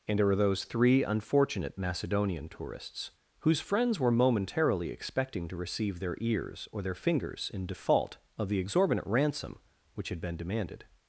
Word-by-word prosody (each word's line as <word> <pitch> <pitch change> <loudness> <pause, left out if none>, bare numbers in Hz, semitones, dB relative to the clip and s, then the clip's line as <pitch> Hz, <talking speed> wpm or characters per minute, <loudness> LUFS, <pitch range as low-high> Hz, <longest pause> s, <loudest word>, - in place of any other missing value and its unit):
And 105 - +1
there 105 - +5
were 100 -1 +4
those 100 -1 +2
three 125 +3 +5
unfortunate 110 -2 +1
Macedonian 90 -2 -1
tourists, - - -8 0.3
whose 160 -1 +4
friends 230 +3 +1
were 125 -3 +4
momentarily 115 -5 +3
expecting 130 -10 -3
to 90 - -8
receive 90 +2 -3
their 90 -2 -3
ears 115 -1 -2
or 105 - -5
their 95 -1 -3
fingers 160 - -1
in 95 -4 -5
default - - +1 0.2
of 105 - -2
the 100 -1 +1
exorbitant 140 - +2
ransom 140 +7 0 0.3
which - - -6
had 90 - -5
been 85 0 -5
demanded. 95 +3 -5
105 Hz, 160 wpm, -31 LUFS, 95-125 Hz, 0.3 s, there